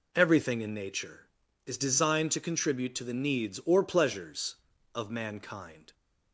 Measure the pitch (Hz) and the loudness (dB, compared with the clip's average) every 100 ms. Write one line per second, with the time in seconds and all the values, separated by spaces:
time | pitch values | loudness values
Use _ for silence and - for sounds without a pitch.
0 | _ - 175 160 - 117 107 107 98 - | _ 2 6 6 4 -4 -4 -6 -6 -8
1 | 95 - _ _ _ _ - 120 135 127 | -10 -16 _ _ _ _ -12 -4 0 2
2 | 156 156 156 147 170 165 160 127 127 - | 4 2 0 -2 -2 -2 0 0 -2 -4
3 | 123 123 143 131 107 95 - 185 - 175 | -6 -2 0 0 -2 -4 4 4 4 2
4 | 139 98 82 71 - - _ _ _ 117 | 2 0 -10 -8 -10 -10 _ _ _ -10
5 | 104 117 110 104 - 104 90 80 - _ | -6 -6 -6 -8 -10 -14 -14 -18 -20 _
6 | _ _ _ | _ _ _